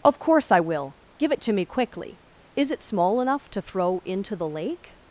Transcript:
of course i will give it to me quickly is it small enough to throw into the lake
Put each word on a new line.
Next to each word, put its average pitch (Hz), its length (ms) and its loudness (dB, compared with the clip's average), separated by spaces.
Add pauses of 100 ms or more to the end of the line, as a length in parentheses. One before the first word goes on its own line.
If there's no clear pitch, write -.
of 285 140 6
course 320 340 2
i 185 80 6
will 151 380 -4 (220)
give 294 120 0
it 277 100 -2
to 226 120 0
me 185 120 0
quickly - 560 -6 (340)
is 277 160 0
it 285 100 -6
small 202 400 0
enough 269 300 -2
to 196 100 -4
throw 180 420 -2
into 196 320 -4
the 160 140 -4
lake 170 460 -8 (140)